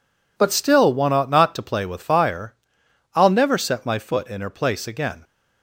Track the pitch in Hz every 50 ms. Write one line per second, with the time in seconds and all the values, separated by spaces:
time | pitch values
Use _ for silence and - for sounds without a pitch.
0 | _ _ _ _ _ _ _ _ 202 - - - - 277 294 285 233 156 123 131
1 | 139 143 139 139 135 127 143 156 165 160 - - - - - 104 98 92 90 87
2 | - - 151 170 170 123 85 85 104 113 _ _ _ _ _ _ _ _ _ _
3 | _ _ _ 160 185 196 185 226 277 277 269 - - - 131 120 - 123 110 110
4 | - - 127 110 - - 104 98 98 101 _ - 143 135 104 - - 120 110 139
5 | 151 120 85 82 82 _ _ _ _ _ _ _